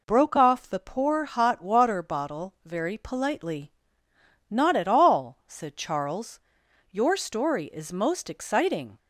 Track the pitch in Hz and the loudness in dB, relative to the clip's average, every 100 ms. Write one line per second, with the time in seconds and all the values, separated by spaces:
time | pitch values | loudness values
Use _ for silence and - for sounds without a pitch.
0 | - 226 294 285 254 254 - 190 - 254 | 4 4 4 6 4 4 -4 -10 -6 -2
1 | 277 311 285 247 233 226 175 226 247 190 | 0 -2 -4 0 2 0 2 4 4 0
2 | 165 151 143 147 185 _ 160 170 165 208 | -4 -6 -4 -8 -12 _ -10 -6 -4 -6
3 | - 254 269 302 165 156 147 _ _ _ | -8 -4 -4 -4 -6 -8 -8 _ _ _
4 | _ _ _ _ _ 220 311 262 180 240 | _ _ _ _ _ 0 2 2 2 6
5 | 339 175 123 - _ - 156 - - 151 | 6 4 -2 -18 _ -14 -12 -10 -4 -4
6 | 143 175 233 - _ _ _ _ _ 185 | -2 -6 -8 -18 _ _ _ _ _ -2
7 | 269 381 - 220 302 247 147 - 156 180 | 0 0 -4 -2 -2 -2 -4 -12 -8 -2
8 | 240 349 - 151 - 220 349 185 117 98 | -2 -2 -8 -12 -2 0 0 -2 -8 -16